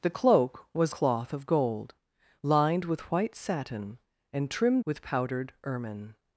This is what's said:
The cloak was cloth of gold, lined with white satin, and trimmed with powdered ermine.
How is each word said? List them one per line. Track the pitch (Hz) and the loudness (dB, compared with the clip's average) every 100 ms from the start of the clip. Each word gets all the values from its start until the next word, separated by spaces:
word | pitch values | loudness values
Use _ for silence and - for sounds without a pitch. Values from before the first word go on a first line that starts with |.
The | 175 | -4
cloak | - 254 190 127 - - | 2 6 6 4 -4 -8
was | 165 165 | 0 0
cloth | - 139 117 120 | 2 0 2 -4
of | 143 135 | -10 0
gold, | 160 123 107 113 _ _ _ _ _ | 0 2 -2 -10 _ _ _ _ _
lined | 143 151 151 175 | 2 4 4 2
with | 175 165 - | -2 -6 -2
white | 170 220 | -2 -2
satin, | - - 165 127 110 101 123 _ _ _ | -6 -4 -4 -4 -8 -8 -12 _ _ _
and | 139 139 | -6 -4
trimmed | - 240 254 | 0 2 2
with | 185 151 | 0 -6
powdered | - 135 127 127 131 _ | -4 -2 -2 -4 -6 _
ermine. | 139 127 113 104 104 110 _ | -6 -6 -6 -8 -12 -18 _